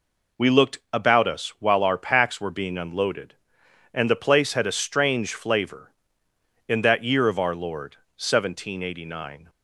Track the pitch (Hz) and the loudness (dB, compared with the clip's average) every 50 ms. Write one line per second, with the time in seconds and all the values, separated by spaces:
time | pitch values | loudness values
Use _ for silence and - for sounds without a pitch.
0 | _ _ _ _ _ _ _ - 120 127 127 139 135 127 - - _ _ - 117 | _ _ _ _ _ _ _ 0 2 6 6 6 4 4 -2 -18 _ _ -6 0
1 | 98 120 117 120 107 98 76 - - - - _ 104 104 101 98 98 95 92 90 | 4 4 6 6 4 2 -2 -4 -10 -14 -12 _ 2 2 4 4 4 2 0 0
2 | - - 131 127 123 - - - 101 98 87 98 98 92 90 90 87 85 85 95 | -2 0 2 2 2 2 -2 -8 -8 -8 -6 -6 -6 -6 -6 -6 -8 -6 -2 -2
3 | 98 98 87 73 67 64 _ _ _ _ _ _ _ _ _ _ _ _ - 131 | -2 -2 -2 -8 -14 _ _ _ _ _ _ _ _ _ _ _ _ _ -4 -2
4 | 117 117 117 - - 139 143 147 143 - - 127 107 101 - - - - - 143 | 0 0 0 0 4 4 4 4 4 0 -2 -2 -2 -2 -4 -4 -6 -4 -2 0
5 | 143 139 131 120 107 - - - - 113 113 107 95 80 73 69 - _ _ _ | 0 0 0 -2 -4 -6 -8 -10 -2 -2 0 0 0 -4 -10 -20 -20 _ _ _
6 | _ _ _ _ _ _ _ _ _ _ _ _ _ - 117 113 110 113 117 117 | _ _ _ _ _ _ _ _ _ _ _ _ _ -4 -2 2 4 2 2 2
7 | 113 120 131 135 123 113 95 95 92 87 87 85 87 85 80 76 71 69 - _ | 0 0 0 2 2 2 2 0 -2 -2 -2 -4 -6 -8 -8 -8 -10 -12 -16 _
8 | _ _ _ _ - - - 117 98 95 87 - - 107 95 92 90 90 87 85 | _ _ _ _ -4 0 0 2 2 0 -8 -8 -10 -10 -8 -8 -8 -8 -8 -10
9 | 82 82 82 80 78 73 71 76 80 _ _ _ | -12 -12 -10 -10 -10 -12 -14 -18 -20 _ _ _